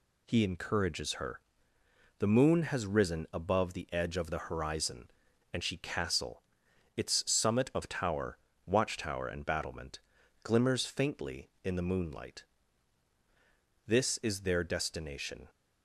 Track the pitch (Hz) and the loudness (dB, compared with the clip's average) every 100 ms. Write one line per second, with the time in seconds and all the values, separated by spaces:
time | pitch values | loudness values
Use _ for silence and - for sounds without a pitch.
0 | _ _ - 117 101 90 - 107 92 78 | _ _ 0 2 2 0 -2 0 0 -2
1 | 73 - 67 - _ _ _ _ _ _ | -6 -6 -8 -10 _ _ _ _ _ _
2 | _ _ 104 110 147 170 151 139 101 104 | _ _ 4 8 8 6 2 -2 2 4
3 | 92 82 78 90 82 92 90 90 85 87 | 4 2 -4 -6 0 2 2 -4 -4 -2
4 | 87 87 82 82 - 82 78 78 - 62 | -2 -2 -4 -6 -4 -4 -2 -2 -4 -6
5 | - _ _ _ _ 104 - 90 - - | -18 _ _ _ _ -6 -4 -6 -6 -4
6 | 85 - 64 57 _ _ _ _ _ - | 0 -2 -2 -10 _ _ _ _ _ -6
7 | - - - - 110 117 135 92 - - | -2 -2 0 2 2 2 0 -4 -6 -2
8 | 92 73 62 - _ _ - 101 110 - | -2 -2 -4 -8 _ _ 2 2 2 -4
9 | 80 65 64 71 73 78 65 60 64 - | -6 -4 -4 -6 -2 -2 -4 -10 -14 -16
10 | _ _ _ _ - 117 127 127 - - | _ _ _ _ 2 4 4 2 -2 0
11 | 139 - 69 65 - _ 95 90 90 92 | 0 0 -8 -8 -14 _ -2 0 2 0
12 | 85 57 64 - - _ _ _ _ _ | 0 -6 -12 -16 -20 _ _ _ _ _
13 | _ _ _ _ _ _ _ _ - 113 | _ _ _ _ _ _ _ _ 2 2
14 | 135 - 117 95 95 87 82 87 - - | 2 -2 -2 -2 0 0 0 -2 -2 -6
15 | 76 69 - 62 62 _ _ _ | -8 -8 -10 -10 -16 _ _ _